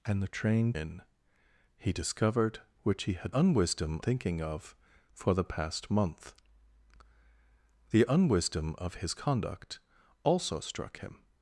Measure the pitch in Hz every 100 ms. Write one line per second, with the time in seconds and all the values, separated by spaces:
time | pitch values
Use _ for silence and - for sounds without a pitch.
0 | - 98 95 - 110 113 113 78 80 85
1 | - _ _ _ _ _ _ _ 98 87
2 | - - 110 117 113 - _ _ 110 98
3 | - 92 95 131 185 131 85 - 78 80
4 | - 127 95 85 78 78 - - _ _
5 | _ - - 92 90 - 80 - - 101
6 | 95 78 - - _ _ _ _ _ -
7 | - _ _ _ _ _ _ _ _ 107
8 | 117 156 180 92 - 87 78 - 90 -
9 | 85 - - 127 87 - - - _ _
10 | _ _ 151 180 - 78 - - - -
11 | - - _ _